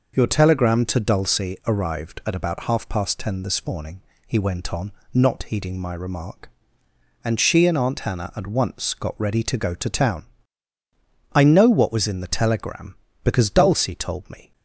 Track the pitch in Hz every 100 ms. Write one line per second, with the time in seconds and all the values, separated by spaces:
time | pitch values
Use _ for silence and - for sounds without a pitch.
0 | _ - 120 - 156 143 120 113 120 123
1 | 107 98 98 - 95 92 - 101 87 78
2 | 78 - - 95 87 - - 117 - 110
3 | 101 - - 95 95 - - 90 76 92
4 | _ _ _ 110 98 87 - 85 101 -
5 | _ 127 127 - - 107 92 92 90 87
6 | 92 90 90 - - _ _ _ _ _
7 | _ _ 117 113 - 165 175 156 127 135
8 | 107 90 87 - 95 117 113 - - -
9 | 95 - 107 110 - 113 95 87 120 -
10 | 131 82 - _ _ _ _ _ _ _
11 | _ _ _ 147 143 160 233 180 113 110
12 | 107 92 92 - 113 110 90 - 85 -
13 | _ _ 123 127 107 - 190 - - -
14 | - 87 - - _ _